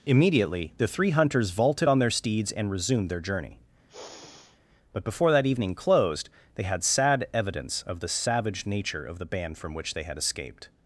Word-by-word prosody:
Immediately 105 - +3
the - - +1
three 190 +2 +1
hunters 145 - +3
vaulted 140 - +3
on 135 -1 +6
their 120 -2 +3
steeds 110 -2 -1
and 105 -2 -4
resumed 95 +1 0
their 90 -1 -4
journey; 95 -6 -6 1.3
but - - -6
before 160 +8 +2
that 140 -2 +5
evening 120 -9 0
closed - - +2 0.3
they - - -5
had 95 -2 -3
sad 135 -1 +4
evidence 110 -5 -3
of 90 - -9
the 85 - -7
savage 110 -2 -1
nature 100 -6 -4
of 85 +1 -12
the 90 - -8
band 80 -2 -7
from 80 - -10
which 80 - -6
they - - -6
had - - -10
escaped. - - -4
105 Hz, 180 wpm, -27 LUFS, 90-135 Hz, 1.3 s, on